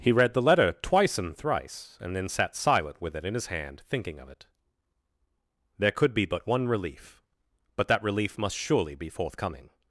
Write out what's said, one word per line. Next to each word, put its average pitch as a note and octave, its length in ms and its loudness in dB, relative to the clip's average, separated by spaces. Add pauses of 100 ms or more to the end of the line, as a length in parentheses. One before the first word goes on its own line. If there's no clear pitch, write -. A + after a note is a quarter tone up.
He B2 100 4
read A#2+ 220 4
the B2+ 80 2
letter C#3 300 6 (100)
twice F#3+ 380 2
and E2+ 180 -6
thrice, - 640 -6
and F#2 140 -6
then F#2+ 120 -4
sat - 280 -2
silent F2+ 440 0
with D#2+ 160 -6
it D2+ 80 -6
in G2 120 -4
his A#2+ 120 -6
hand D2 400 -8
thinking F#2 300 -6
of C2 120 -18
it. - 180 -20 (1300)
There G2+ 140 4
could C3+ 240 0
be G#2+ 100 2
but F2 220 -6
one B2 200 0
relief, F#2 540 -6 (540)
but G#2 120 -2
that G#2+ 140 4
relief G#2 340 0
must G#2 220 -4
surely F2 380 0
be D#2+ 140 -10
forthcoming. E2 640 -6 (180)